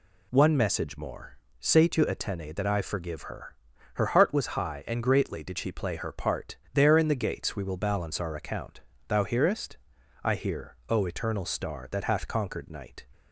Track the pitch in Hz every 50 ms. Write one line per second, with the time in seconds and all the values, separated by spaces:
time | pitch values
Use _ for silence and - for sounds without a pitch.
0 | _ _ _ _ _ _ 123 131 147 160 156 139 117 - - - - 71 - 73
1 | 76 67 60 - - - - - _ _ _ - - - - 160 165 170 - 160
2 | - - 98 - - - 92 85 80 76 80 - 98 101 104 104 98 - - 95
3 | 87 90 82 76 - - - 53 - - - _ _ - - _ - - - -
4 | 113 - - 180 202 - - 147 - - - - 95 82 76 71 - - 117 120
5 | 113 127 131 139 - - 104 80 82 - 92 - - 95 - - - 95 85 -
6 | - 80 - - - 113 90 78 - - - _ _ - - 139 139 147 156 160
7 | 160 151 147 127 117 95 69 - - - - 104 98 95 95 92 104 104 104 95
8 | 85 80 - - 87 82 78 71 - - 110 95 67 - _ - - - _ -
9 | - - 107 107 98 - 117 120 139 175 220 - - - - - - - - _
10 | _ _ _ - - 113 107 95 - 101 85 73 - - - _ _ - 113 110
11 | 98 90 - - - 113 110 104 92 - - - - 80 73 65 64 - - 101
12 | - - 107 92 - - - 113 104 95 - 80 69 - 78 73 64 57 - -
13 | - - - - _ _